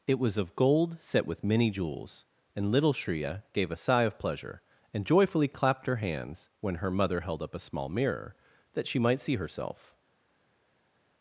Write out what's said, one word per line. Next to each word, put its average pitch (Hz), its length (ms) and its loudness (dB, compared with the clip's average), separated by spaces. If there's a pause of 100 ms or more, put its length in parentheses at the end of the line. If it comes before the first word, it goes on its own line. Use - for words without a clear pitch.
It 131 120 2
was 110 180 2
of 95 180 -2
gold 160 460 2
set - 260 0
with - 160 -6
many 113 260 4
jewels, 82 560 -6 (300)
and 101 160 0
little 143 220 4
Shriya 80 500 -4 (100)
gave 92 160 0
a 82 80 -4
sigh 123 280 2
of 110 160 -2
pleasure - 420 -6 (320)
and 101 120 -2
joyfully 165 420 4
clapped - 400 0
her 127 100 0
hands 78 520 -4 (120)
when 92 160 -2
her 95 140 -2
mother 92 300 2
held 80 220 -4
up 78 120 -8
a 85 40 -6
small 69 300 -6
mirror 92 480 -2 (360)
that - 140 -4
she - 120 -2
might 120 220 2
see 143 140 -2
herself. - 600 -8 (1300)